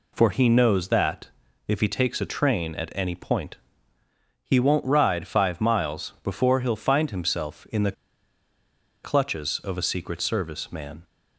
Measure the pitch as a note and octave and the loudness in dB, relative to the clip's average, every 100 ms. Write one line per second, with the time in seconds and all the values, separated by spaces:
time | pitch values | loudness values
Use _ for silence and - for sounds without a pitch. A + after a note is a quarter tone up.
0 | _ - A2 A2 B2 A#2 A#2+ G2 F2+ A2 | _ 2 4 6 4 6 6 2 2 2
1 | D#2+ F2 - _ _ _ - G#2 G#2 - | 2 -2 -14 _ _ _ -4 0 0 0
2 | B2+ - F#2 - C#3+ G#2 E2 D#2 D#2+ - | -2 -2 -6 0 0 0 -2 -4 -6 -4
3 | F#2 F2 - A2+ D#2 - _ _ _ _ | -4 -6 -2 -4 -4 -14 _ _ _ _
4 | _ _ _ _ _ B2+ C3 D3 B2+ D3 | _ _ _ _ _ 2 4 2 2 2
5 | A#2 F2 E2+ A2 F#2+ E2+ A2+ A2 D#2 D#2 | 2 0 0 2 2 2 2 2 0 -4
6 | - - G#2 - B2+ C3 B2+ A2 - C#3 | -10 -6 -6 0 2 2 0 -2 0 0
7 | D#3 F#2+ E2+ F2 D#2 - - A2 G2+ F#2+ | 0 -4 -4 -4 -6 -10 -6 0 0 -2
8 | _ _ _ _ _ _ _ _ _ _ | _ _ _ _ _ _ _ _ _ _
9 | - C#3+ C3 E2 D2 - G2 F2+ - F2+ | -2 0 0 -6 -6 -6 -6 -4 -4 -6
10 | E2+ E2+ - A2 E2 D#2 - E2+ D2 D#2 | -6 -6 -4 -4 -4 -8 -8 -8 -8 -12
11 | - _ _ | -18 _ _